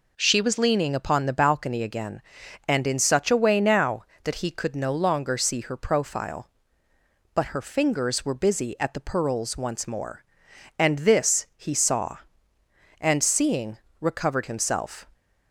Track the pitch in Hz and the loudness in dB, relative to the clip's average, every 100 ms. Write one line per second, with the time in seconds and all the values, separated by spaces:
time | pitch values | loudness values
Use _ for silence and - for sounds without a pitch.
0 | _ - - 208 214 226 233 220 151 139 | _ -2 2 2 2 2 2 2 2 -2
1 | - 147 135 131 147 151 131 120 113 113 | 0 0 2 4 4 4 -2 -4 -4 -6
2 | 107 104 _ - - - - 139 131 135 | -8 -10 _ -20 -20 -10 -2 0 0 0
3 | - 147 - 240 220 208 208 214 135 113 | 2 2 4 4 4 4 4 4 2 -2
4 | - _ - 147 175 - 160 139 135 147 | -12 _ -8 -4 -6 -4 -4 -2 -2 0
5 | 185 151 135 127 - 127 - 127 - 151 | 0 0 -2 -2 -2 -4 -6 -10 -2 -2
6 | 143 - 104 78 - _ _ _ _ _ | 0 -2 -2 -6 -14 _ _ _ _ _
7 | _ _ _ - 147 139 - - 294 175 | _ _ _ -2 -2 -6 -4 0 0 0
8 | 123 123 139 127 196 202 120 - 139 147 | -2 -2 -4 0 0 2 -4 -4 -4 -4
9 | - 185 151 120 117 - 123 113 - 110 | -4 -2 0 -2 -4 -6 -6 -6 -6 -8
10 | 62 - _ _ _ - - - 156 143 | -8 -12 _ _ _ -20 -18 0 2 4
11 | 170 208 - - - _ - 143 - 123 | 4 4 4 -2 -4 _ -6 -2 0 0
12 | 92 - - _ _ _ _ _ _ _ | -2 -10 -20 _ _ _ _ _ _ _
13 | 160 147 - - 294 160 107 110 _ _ | 0 2 2 2 0 0 -4 -12 _ _
14 | 160 - 160 135 - 113 - 98 55 - | -4 0 0 0 -4 -4 -2 -2 -4 -14
15 | - _ _ _ _ | -20 _ _ _ _